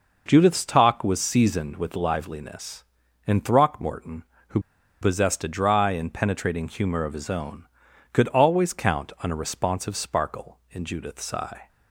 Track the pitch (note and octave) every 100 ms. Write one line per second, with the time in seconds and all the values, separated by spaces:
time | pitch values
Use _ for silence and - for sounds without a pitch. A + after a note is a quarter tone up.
0 | _ _ - - F3+ - - C#3 A#2 -
1 | G2+ F#2 - A#2+ A2 E2+ D2+ D#2 E2 F2+
2 | E2+ D#2+ D#2+ D#2 D2 - - - _ _
3 | _ _ - G2+ - B2 D3 - E2+ -
4 | E2 D#2+ _ _ _ G#2+ - _ _ _
5 | G2+ F#2 G2 - E2 F#2 G2 G#2 G2+ F2+
6 | E2 - G#2 F#2 F#2+ E2+ D#2+ - G2 E2+
7 | D#2 D2+ D2 F2+ D2 D2 - _ _ _
8 | _ - A#2 B2+ D3 F3 F3+ - G#2+ D2+
9 | C#2+ - F#2 D#2+ D2+ - F#2 F#2 - -
10 | - - D2+ - - _ _ F#2+ E2 E2+
11 | D2 - - - - - - _ _